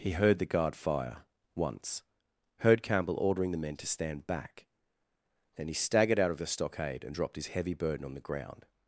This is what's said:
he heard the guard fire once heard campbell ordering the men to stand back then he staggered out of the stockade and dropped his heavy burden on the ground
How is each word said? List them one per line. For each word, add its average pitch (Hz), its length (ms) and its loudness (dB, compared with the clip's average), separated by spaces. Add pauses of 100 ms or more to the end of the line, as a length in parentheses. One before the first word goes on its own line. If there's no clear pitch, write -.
he 98 120 -2
heard 101 260 6
the 92 80 0
guard 80 280 2
fire 64 500 -2 (280)
once 69 480 -4 (600)
heard 113 200 8
campbell 90 360 0
ordering 92 340 2
the 85 80 -2
men 76 180 -4
to - 80 -12
stand 76 400 -6
back - 400 -6 (920)
then 78 100 -6
he 80 80 -6
staggered 110 420 4
out 92 140 4
of 76 80 -6
the 80 80 -4
stockade 73 560 -4
and 71 120 -10
dropped 78 220 -4
his 78 140 -8
heavy 90 260 -4
burden 73 300 -2
on 67 100 -10
the 69 60 -10
ground 64 440 -8 (220)